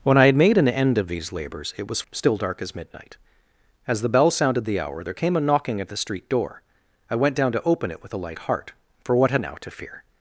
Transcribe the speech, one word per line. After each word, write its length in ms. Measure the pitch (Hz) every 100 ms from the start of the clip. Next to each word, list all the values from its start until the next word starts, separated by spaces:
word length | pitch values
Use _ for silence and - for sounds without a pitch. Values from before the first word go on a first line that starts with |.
When 140 | 139 135
I 80 |
had 100 | 135
made 220 | 135 180 220
an 100 | 131
end 300 | 131 135 110
of 100 | 87
these 240 | 87 82
labors, 440 | 85 73 82 73 -
it 100 | 101
was 140 | 107 -
still 260 | - 143 104
dark 240 | 98 92
as 140 | 92
midnight. 420 | - 80 78 - - _ _ _ _ _ _ -
As 160 | 110
the 60 | 117
bell 200 | 120 160
sounded 360 | - 143 123
the 140 | 110 98
hour, 240 | 73 73
there 120 | 85
came 200 | 92 170
a 60 | 175
knocking 400 | 147 147 - 104
at 60 | 95
the 100 | 104
street 320 | - 95 _
door. 320 | 127 85 - _ _ _ _ _
I 60 |
went 200 | 117 143
down 160 | 139 135
to 100 | 113
open 260 | 170 170 95
it 140 | 80
with 100 | -
a 100 | 101
light 160 | 87 82
heart, 340 | - - - _ _ _
for 120 | -
what 160 | 123 127
had 100 | 131
now 180 | 78 73
to 100 | -
fear? 320 | - - - _ _